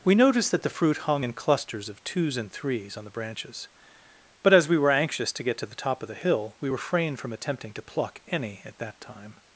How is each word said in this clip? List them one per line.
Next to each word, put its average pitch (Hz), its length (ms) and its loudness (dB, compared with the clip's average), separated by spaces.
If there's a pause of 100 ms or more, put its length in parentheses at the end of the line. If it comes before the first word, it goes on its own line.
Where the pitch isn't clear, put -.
We 185 120 6
noticed 240 360 6
that 175 120 0
the 151 60 0
fruit 156 280 2
hung 143 280 0
in 120 100 -4
clusters 113 560 -2
of 101 160 -16
twos 156 320 -2
and 107 140 -6
threes 110 440 -6
on 107 80 -10
the 104 80 -16
branches; 113 560 -10 (760)
but 190 100 10
as 165 160 8
we 170 80 6
were 143 140 4
anxious 139 420 0
to - 100 -10
get 120 140 0
to - 80 -6
the 107 100 -18
top - 280 -4
of 104 60 -10
the 107 60 -10
hill, 110 460 0
we 139 80 -4
refrained 147 500 -2
from 117 160 -8
attempting 113 400 -8
to - 80 -12
pluck - 460 -6
any 113 360 -6
at 110 140 -16
that 110 240 -10
time. 107 360 -18 (180)